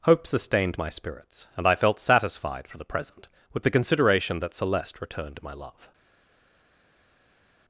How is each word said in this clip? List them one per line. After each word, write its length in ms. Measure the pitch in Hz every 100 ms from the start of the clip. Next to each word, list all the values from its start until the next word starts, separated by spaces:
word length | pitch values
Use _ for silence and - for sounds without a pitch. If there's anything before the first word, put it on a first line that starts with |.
Hope 200 | - 165
sustained 540 | - 127 - 104 92 -
my 120 | 78
spirits, 580 | - - 64 _ - - -
and 100 | 90
I 80 |
felt 240 | 90 107 107
satisfied 680 | - 123 104 - 76 65 -
for 80 | 73
the 80 |
present 420 | - - - - - _ _
with 120 | -
the 80 | 127
consideration 680 | 127 120 151 120 95 - 87
that 140 | 87
Celeste 480 | - 95 95 - -
returned 380 | - - 76 71
my 80 | 73
love. 360 | 71 71 _ - _ _ _ _ _ _ _ _ _ _ _ _ _ _ _ _ _